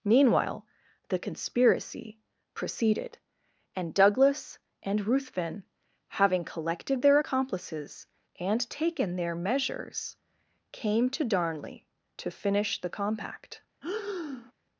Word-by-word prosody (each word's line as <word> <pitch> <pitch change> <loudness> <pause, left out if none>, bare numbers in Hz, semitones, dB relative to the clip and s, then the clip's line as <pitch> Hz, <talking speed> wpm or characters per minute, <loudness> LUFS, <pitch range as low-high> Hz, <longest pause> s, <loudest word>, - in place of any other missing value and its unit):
Meanwhile 240 +4 +4 0.4
the - - +1
conspiracy 230 -2 +1 0.3
proceeded, 230 - -1 0.6
and 175 -4 -4
Douglas 260 +9 +5 0.2
and 200 +1 -1
Ruthven, 210 -8 -1 0.5
having 185 -3 +3
collected 170 - -3
their 285 +1 +8
accomplices 255 - -2 0.3
and 215 +7 0
taken 310 - -1
their 170 -1 -2
measures, 240 +11 -2 0.5
came 225 +2 +1
to 300 +4 -1
Darnley 170 - -2 0.3
to - - -4
finish 205 +2 0
the 180 - -4
compact. 210 +3 -5
210 Hz, 95 wpm, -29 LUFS, 180-260 Hz, 0.6 s, their